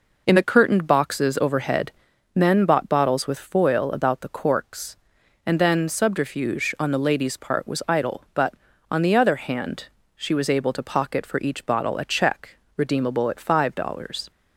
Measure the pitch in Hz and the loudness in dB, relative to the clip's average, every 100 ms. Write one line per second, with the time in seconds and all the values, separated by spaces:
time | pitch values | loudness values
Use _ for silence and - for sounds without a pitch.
0 | _ _ - 185 190 240 - 202 160 139 | _ _ 4 4 6 4 4 2 4 2
1 | 147 - 139 139 143 135 127 135 - _ | 2 -2 -2 0 0 0 0 -2 -2 _
2 | _ _ _ 185 175 196 185 147 - 143 | _ _ _ 2 4 4 4 2 2 2
3 | 139 131 - 139 - 185 165 120 139 - | 2 0 -2 -8 -2 2 2 2 -2 -2
4 | 135 131 - - 156 131 _ - - - | -2 -2 -8 -4 0 0 _ -16 -16 -16
5 | _ _ _ _ - 165 175 165 160 - | _ _ _ _ -2 2 2 2 -2 0
6 | 220 190 143 143 120 - - - 151 135 | 0 0 -4 -4 -4 -4 -6 -4 -2 0
7 | 143 147 131 - - - - - - 165 | 0 0 -2 -6 -4 -4 -4 -8 -2 0
8 | 123 - _ - 135 _ _ _ _ 160 | 0 -6 _ -2 -2 _ _ _ _ -2
9 | 170 220 233 143 - 123 90 - - _ | 2 4 2 0 -4 -6 -6 -10 -14 _
10 | _ _ - 151 143 139 135 - - 143 | _ _ -4 -2 0 0 -2 -6 -4 -4
11 | 139 - - 135 139 139 - 117 - - | -2 -6 -4 -4 -4 -6 -2 -2 -2 -6
12 | - - 165 - - _ _ - 143 139 | -6 0 0 -2 -14 _ _ -6 -2 -2
13 | 123 123 120 - - 160 135 - - - | -2 -2 -2 -4 0 0 0 -4 -8 -8
14 | - - - _ _ | -12 -12 -14 _ _